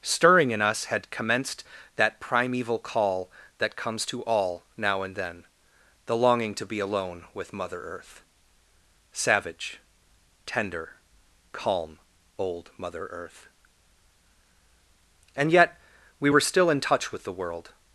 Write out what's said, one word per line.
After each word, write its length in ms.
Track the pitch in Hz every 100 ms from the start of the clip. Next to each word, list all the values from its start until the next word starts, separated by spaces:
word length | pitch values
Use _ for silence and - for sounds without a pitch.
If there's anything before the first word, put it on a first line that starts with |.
Stirring 500 | - - 170 180 135
in 100 | 107
us 240 | 107 110
had 260 | - 107 -
commenced 520 | - 113 120 135 - - - -
that 240 | - 110 -
primeval 600 | - 120 127 123 117 113
call 500 | - 117 101 92 92 - - _
that 160 | 107
comes 300 | - 117 113 -
to 160 | 123
all 400 | 117 110 92 87 _
now 280 | - 104 98
and 120 | 95
then, 300 | 95 90 87 - _ _ _ _ _ -
the 100 | 117
longing 380 | 123 120 110
to 100 | 101
be 140 | 98 107
alone 460 | 98 101 92 87 85
with 180 | 107 90
Mother 280 | 101 90 90
Earth, 420 | 87 90 - - _ _ _ _ _ _ _ _ _
savage, 720 | - - 104 90 82 - - _ _ _ _ _ _ -
tender, 540 | 123 104 85 80 - _ _ _ _ _
calm 480 | - 113 92 80 76 _ _ _ -
old 340 | 95 85 82 -
Mother 300 | 87 82 95
Earth. 420 | 85 85 - - _ _ _ _ _ _ _ _ _ _ _ _ _ _ _ _ _ _
And 160 | - 151
yet 280 | 175 170 - - - - _
we 100 | 143
were 140 | 143
still 280 | - 185 175
in 120 | 143
touch 300 | - 135 -
with 120 | -
the 80 | -
world. 400 | 92 87 85 - _ _